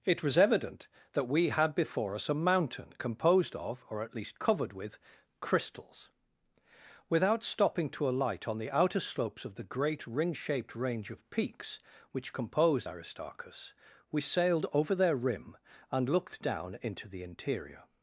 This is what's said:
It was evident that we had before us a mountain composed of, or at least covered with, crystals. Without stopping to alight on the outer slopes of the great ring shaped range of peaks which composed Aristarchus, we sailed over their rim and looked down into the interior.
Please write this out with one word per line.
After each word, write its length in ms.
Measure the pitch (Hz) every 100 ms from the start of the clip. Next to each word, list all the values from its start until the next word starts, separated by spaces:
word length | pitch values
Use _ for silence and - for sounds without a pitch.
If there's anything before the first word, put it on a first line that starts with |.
It 200 | - 170
was 140 | 151 131
evident 500 | 208 208 104 - - - _
that 180 | 147 123
we 200 | 151 170
had 260 | 156 156
before 400 | 147 147 - 101
us 120 | 101 -
a 60 |
mountain 600 | 147 170 185 147 - - -
composed 580 | 123 113 165 185 170
of, 300 | 78 90 127 -
or 140 | 107
at 140 | 113
least 240 | 117 104 -
covered 340 | - 190 107
with, 240 | 95 104 - - - _ _
crystals. 680 | - 175 - - - - - _ _ _ _ _ _ - - - _
Without 360 | 165 190 220
stopping 440 | - - 202 - 151
to 180 | - 143
alight 380 | 127 127 92 -
on 100 | 110
the 140 | 107
outer 280 | 139 180 196
slopes 460 | - - 113 -
of 100 | 110
the 80 | 98
great 440 | 101 123 147 156 -
ring 260 | 120 175
shaped 420 | 151 - 139 -
range 360 | 117 127 117 104
of 180 | 113 _
peaks 500 | - 180 - - - - - -
which 200 | 135 -
composed 560 | - 117 - 165 135 85
Aristarchus, 840 | 85 82 - 73 - - - - _ - - _
we 80 | 151
sailed 460 | - - 180 170 151
over 220 | 147 156
their 220 | 185 185 135
rim 400 | 127 95 82 - _ - -
and 180 | 131 127
looked 320 | 170 - -
down 380 | 143 90 90 98
into 280 | 113 95 107
the 160 | 92
interior. 640 | 90 90 143 110 73 71 - _